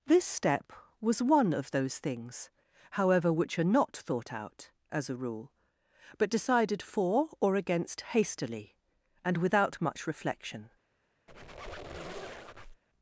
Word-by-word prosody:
This 345 Hz, +4 st, +7 dB
step -, -, +2 dB, 0.3 s
was 230 Hz, +1 st, +1 dB
one 260 Hz, -, +5 dB
of 140 Hz, -1 st, -4 dB
those 135 Hz, -2 st, -2 dB
things, 120 Hz, -5 st, -7 dB, 0.4 s
however, 185 Hz, -3 st, +4 dB
which 170 Hz, +1 st, -1 dB
are 165 Hz, +2 st, +3 dB
not 275 Hz, +7 st, +3 dB
thought 125 Hz, 0 st, -6 dB
out, 105 Hz, -3 st, -11 dB, 0.2 s
as 145 Hz, -3 st, -3 dB
a 130 Hz, -, -4 dB
rule, 120 Hz, -3 st, -8 dB, 0.7 s
but 215 Hz, -3 st, +2 dB
decided 225 Hz, -4 st, +2 dB
for 220 Hz, -, 0 dB
or 195 Hz, -2 st, +3 dB
against 175 Hz, -3 st, -2 dB
hastily, 115 Hz, -, -2 dB, 0.5 s
and 180 Hz, -1 st, 0 dB
without 200 Hz, +3 st, +2 dB
much 165 Hz, -, -3 dB
reflection. 115 Hz, -7 st, -6 dB
175 Hz, 120 wpm, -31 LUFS, 130-215 Hz, 0.7 s, This